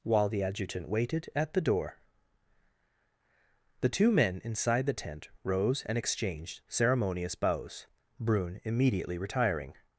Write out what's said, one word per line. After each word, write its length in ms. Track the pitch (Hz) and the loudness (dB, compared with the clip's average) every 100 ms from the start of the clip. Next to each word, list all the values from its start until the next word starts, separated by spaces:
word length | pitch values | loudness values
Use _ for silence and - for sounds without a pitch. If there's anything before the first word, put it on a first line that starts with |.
While 260 | 113 110 104 | 2 2 2
the 140 | 104 | 0
adjutant 460 | 95 - 95 92 76 | -2 -2 -6 -6 -2
waited 400 | 107 120 160 - | -2 0 -4 -4
at 180 | 143 156 | -4 -2
the 80 | 190 | 0
door 360 | 156 95 76 - _ _ _ _ _ _ _ _ _ _ _ _ _ _ _ _ _ _ | 2 0 -2 -10 _ _ _ _ _ _ _ _ _ _ _ _ _ _ _ _ _ _
the 80 | 127 | -2
two 220 | - 226 | 4 4
men 320 | 202 104 92 | 4 2 0
inside 420 | 113 110 - 120 131 | -6 -2 0 2 0
the 140 | 104 | -4
tent 300 | 87 76 - - | -8 -10 -14 -8
rose 420 | 95 95 104 139 | -2 2 2 0
and 140 | - 113 | -2 -4
exchanged 640 | - - 104 78 82 - _ | -2 -4 -4 -4 -10 -14 _
ceremonious 640 | - 120 131 101 90 87 | 2 2 4 0 0 -4
bows, 520 | - 98 80 65 - - _ _ _ | 0 0 0 -4 -14 -20 _ _ _
Brune 400 | 113 107 87 95 | 0 2 0 -6
immediately 540 | 110 117 131 98 - 87 | -2 2 4 2 -2 -4
retiring. 560 | 98 131 113 80 69 - _ | -4 0 0 0 -4 -14 _